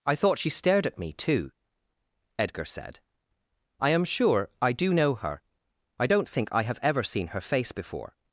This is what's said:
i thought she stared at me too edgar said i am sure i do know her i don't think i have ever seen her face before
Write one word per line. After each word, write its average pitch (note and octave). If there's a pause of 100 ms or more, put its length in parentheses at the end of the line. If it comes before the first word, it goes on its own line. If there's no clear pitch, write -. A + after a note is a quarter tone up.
i C#3+
thought F#3+
she D#3+
stared F#3
at -
me E2
too G2+ (880)
edgar F2+
said - (800)
i C#3
am E3+
sure D3+ (120)
i B2+
do F3+
know D3+
her D2+ (580)
i B2
don't G3
think A2
i A2+
have A#2
ever C#3+
seen F#2
her F#2+
face B2+
before - (180)